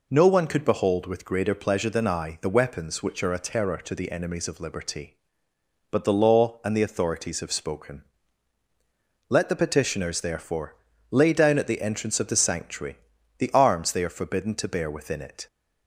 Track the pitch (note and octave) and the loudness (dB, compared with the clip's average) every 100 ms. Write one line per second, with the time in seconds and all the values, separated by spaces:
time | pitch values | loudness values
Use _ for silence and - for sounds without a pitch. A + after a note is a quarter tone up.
0 | _ C3+ F#3 F#3 D#3 D3 C3+ A2 F#2+ F2+ | _ 6 6 6 2 0 2 2 2 0
1 | F2+ F2+ - F#2 F#2+ G2 - G2 A2 A2 | -2 -10 -4 0 0 0 0 0 0 0
2 | A2 F2 D#2+ D#2+ G2 G#2+ B2+ - D#2+ - | 0 -2 -4 -6 0 2 2 -4 -8 -6
3 | G2+ - F#2+ F2+ - A#2 G2+ D#2+ - F#2 | -6 -4 -4 -4 -4 -4 -2 -4 -8 -8
4 | F2+ F2 F2 E2+ - D#2+ D#2+ - - D2+ | -6 -6 -6 -6 -8 -8 -10 -10 -10 -10
5 | D2 _ _ _ _ _ _ _ _ G#2 | -14 _ _ _ _ _ _ _ _ -2
6 | A2 G2+ A2 A2+ A#2 - G#2+ G#2+ G#2 - | 2 4 6 6 4 0 -2 0 0 0
7 | F2 D#2+ - D#2 E2 - - D2+ - D2 | -2 -2 -8 -8 -6 -6 -6 -10 -12 -18
8 | _ _ _ _ _ _ _ _ _ _ | _ _ _ _ _ _ _ _ _ _
9 | _ _ _ C3+ F#3 A3 E3+ - B2 G#2 | _ _ _ 2 2 -2 2 2 2 -2
10 | F2 E2+ F2 E2 - E2 D2+ _ _ _ | -4 -4 -6 -6 -6 -8 -8 _ _ _
11 | _ B2+ D#3+ D#3+ D3+ C#3+ - A2+ G#2 - | _ 4 4 6 4 4 0 -2 -2 -4
12 | A2 - A#2 A#2 - E2+ - - C#2+ - | -4 -4 -2 0 0 -2 -8 -10 -12 -12
13 | _ _ _ _ B2+ C3 C3 F2 E2+ F#2 | _ _ _ _ 2 4 4 4 -2 -2
14 | F2 - F2 F#2+ G2+ G#2+ - F2+ D#2+ D2+ | -4 -4 -4 -4 -4 -6 -4 -4 -4 -8
15 | - D2+ C2+ - - _ _ _ | -8 -10 -10 -16 -20 _ _ _